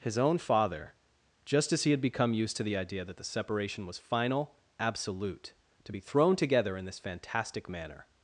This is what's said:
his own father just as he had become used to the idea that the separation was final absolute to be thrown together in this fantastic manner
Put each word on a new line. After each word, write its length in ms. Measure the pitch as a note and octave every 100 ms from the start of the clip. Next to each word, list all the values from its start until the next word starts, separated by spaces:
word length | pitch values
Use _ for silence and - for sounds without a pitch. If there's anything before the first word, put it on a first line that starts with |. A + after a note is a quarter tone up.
his 160 | A#2+ G#2+
own 220 | C#3 E3+
father 560 | - A2 G#2+ D#2 D2 _ _ _ _ _
just 260 | - C#3+ -
as 120 | D3+
he 80 | D3+
had 100 | C#3+
become 320 | B2+ - A#2+
used 240 | A2+ A2 -
to 60 |
the 120 | G#2+
idea 300 | G2 F2+ G2
that 120 | F2+ F2+
the 60 |
separation 640 | F#2+ A2+ G#2 G#2+ G2+ -
was 140 | F#2 -
final 560 | - A#2 A#2+ C3+ D3 _ _ -
absolute 760 | A2+ A2 - F#2+ G2+ F2 - _ _ _
to 100 | -
be 80 | G#2+
thrown 380 | - C#3+ D#3+ F#3+
together 400 | D3 B2+ G2+ F#2
in 80 | F#2
this 120 | -
fantastic 680 | G2+ F2 - A#2 A2+ A2 -
manner 400 | F3 D#3 D3 - _